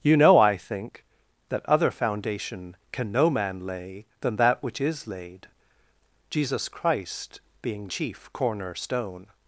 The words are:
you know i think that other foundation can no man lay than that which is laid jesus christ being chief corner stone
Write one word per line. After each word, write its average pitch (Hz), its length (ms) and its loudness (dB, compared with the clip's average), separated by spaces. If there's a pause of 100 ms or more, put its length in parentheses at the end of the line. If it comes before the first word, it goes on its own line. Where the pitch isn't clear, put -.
you 151 140 6
know 156 220 8
i 104 180 6
think - 480 -10 (440)
that 113 180 -4
other 156 240 4
foundation 104 840 -6 (160)
can 113 200 -6
no 135 180 4
man 95 380 -4
lay 92 380 -10 (160)
than 113 160 -2
that 120 240 4
which 123 200 -6
is 151 260 -4
laid 92 400 -10 (840)
jesus 135 400 -2
christ - 720 -4 (200)
being 104 280 -6
chief - 460 -8
corner 104 420 -4
stone 101 540 -6 (200)